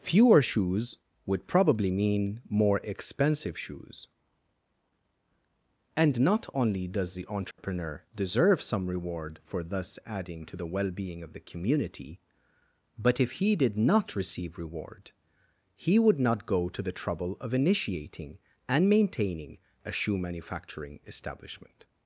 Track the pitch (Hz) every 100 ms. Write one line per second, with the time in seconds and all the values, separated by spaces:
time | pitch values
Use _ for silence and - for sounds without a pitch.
0 | - 175 247 175 131 117 90 95 120 -
1 | _ _ - 95 - 180 180 110 98 92
2 | 104 104 101 110 - 104 104 98 104 98
3 | - - 143 151 - 80 - 73 - -
4 | - _ _ _ _ _ _ _ _ _
5 | _ _ _ _ _ _ _ _ _ -
6 | 160 123 147 214 - 135 117 95 90 98
7 | 90 90 - 101 92 - - 90 80 73
8 | _ 110 95 104 185 180 - 107 90 90
9 | 87 85 78 80 _ 92 82 95 90 -
10 | - 104 90 82 80 90 85 92 98 92
11 | 92 85 80 87 - 85 95 147 90 -
12 | 67 90 _ _ _ _ _ _ _ -
13 | 117 123 123 - 202 190 127 101 120 208
14 | - 101 90 - 85 80 82 80 - -
15 | - _ _ _ _ _ _ _ - 214
16 | 226 151 123 117 - 95 87 - 92 -
17 | - 85 90 - 117 127 147 202 - 85
18 | 73 - 73 78 _ _ - 143 196 208
19 | 202 - 101 82 73 - _ _ - -
20 | - 98 90 87 - 87 - - 71 71
21 | - - - 69 - - - _ - _